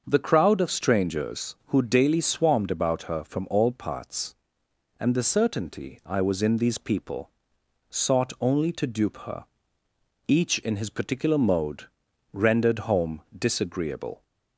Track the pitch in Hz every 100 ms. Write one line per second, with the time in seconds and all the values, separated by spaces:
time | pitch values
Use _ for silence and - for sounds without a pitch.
0 | - 139 - 156 180 202 175 - - 110
1 | 87 78 64 - - - _ 135 120 123
2 | 143 160 - - 160 127 95 82 85 82
3 | - 80 76 95 95 101 117 123 - 67
4 | - - - _ _ _ _ _ _ _
5 | 117 123 117 208 226 139 80 - 67 -
6 | - 98 95 95 107 113 120 113 - 101
7 | - 65 80 _ _ _ _ _ _ -
8 | - 127 127 - 123 143 160 - 139 107
9 | 104 - - - - _ _ _ _ _
10 | _ _ - 151 170 - 113 104 107 -
11 | 110 127 156 151 113 87 76 71 - _
12 | _ _ _ - 110 113 117 113 107 98
13 | 82 80 _ - 120 - 92 95 80 65
14 | 62 - _ _ _